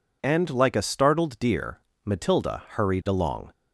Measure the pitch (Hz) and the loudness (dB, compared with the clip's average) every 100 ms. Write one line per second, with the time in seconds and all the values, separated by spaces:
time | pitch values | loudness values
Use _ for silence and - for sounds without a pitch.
0 | _ _ 131 160 180 127 131 110 - - | _ _ 0 0 0 2 2 2 -4 2
1 | 139 156 165 117 123 85 58 - _ _ | 4 4 -2 -2 0 0 -4 -12 _ _
2 | - 98 - 175 - 52 - - 101 92 | -6 -4 0 0 0 -8 -8 -2 0 0
3 | 98 95 80 57 - _ _ | 0 0 0 -4 -10 _ _